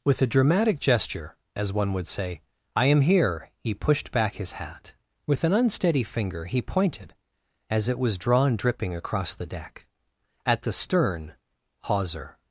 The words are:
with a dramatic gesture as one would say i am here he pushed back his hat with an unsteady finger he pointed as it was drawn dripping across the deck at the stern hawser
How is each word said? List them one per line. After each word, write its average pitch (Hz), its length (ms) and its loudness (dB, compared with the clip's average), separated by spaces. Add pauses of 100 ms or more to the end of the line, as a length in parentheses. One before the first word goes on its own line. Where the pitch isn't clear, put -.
with 139 160 2
a 135 80 2
dramatic 156 520 2
gesture 98 560 0 (200)
as 104 160 -2
one 101 220 0
would 92 140 -2
say 90 340 -6 (340)
i 117 100 2
am 147 160 6
here 135 580 2
he 107 160 -4
pushed - 340 0
back 110 260 -2
his - 180 -8
hat - 420 -12 (320)
with 143 160 0
an 165 100 2
unsteady 190 480 2
finger 95 440 -4
he 113 180 -2
pointed - 500 -2 (560)
as 107 180 0
it 123 120 -2
was 117 180 0
drawn 123 380 2
dripping 104 400 -2
across 92 400 -4
the 92 100 -8
deck - 400 -12 (580)
at 120 200 0
the 120 100 -2
stern 90 600 -2 (480)
hawser 85 560 -4 (100)